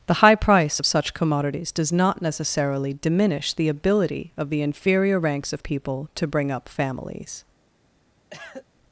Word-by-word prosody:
The 170 Hz, -, +3 dB
high 215 Hz, +3 st, +9 dB
price 185 Hz, -9 st, +3 dB
of 145 Hz, -, +2 dB
such 150 Hz, -1 st, +2 dB
commodities 145 Hz, 0 st, -2 dB
does 160 Hz, -3 st, -1 dB
not 185 Hz, +4 st, +2 dB
necessarily 145 Hz, -4 st, -2 dB
diminish 160 Hz, +4 st, 0 dB
the 160 Hz, -2 st, 0 dB
ability 170 Hz, +1 st, -1 dB
of 150 Hz, -2 st, -6 dB
the 150 Hz, -1 st, -2 dB
inferior 190 Hz, +6 st, +1 dB
ranks 145 Hz, -5 st, -3 dB
of -, -, -10 dB
people 140 Hz, 0 st, -6 dB
to 170 Hz, -, -2 dB
bring 145 Hz, -2 st, -2 dB
up 130 Hz, -2 st, -7 dB
families. 135 Hz, -4 st, -7 dB
155 Hz, 150 wpm, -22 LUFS, 145-175 Hz, -, high